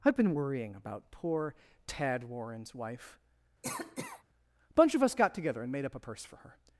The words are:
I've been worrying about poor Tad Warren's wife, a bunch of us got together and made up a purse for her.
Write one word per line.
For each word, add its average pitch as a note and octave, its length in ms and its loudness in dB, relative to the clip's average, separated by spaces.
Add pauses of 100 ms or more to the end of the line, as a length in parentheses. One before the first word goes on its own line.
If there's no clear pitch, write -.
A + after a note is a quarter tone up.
I've C4+ 120 6
been G3+ 200 4
worrying C#3 420 -2
about G#2 360 -10
poor D#3 440 -2 (320)
Tad B2+ 380 -2
Warren's A#2 500 -10
wife, A#2+ 440 -10 (1500)
a - 20 -20
bunch D#4+ 220 8
of C4+ 80 4
us B3 120 4
got G3+ 200 4
together C3 280 -2
and B2 80 -6
made C#3 140 -2
up C3 100 -6
a B2 60 -12
purse - 260 -12
for - 120 -20
her. - 200 -20 (220)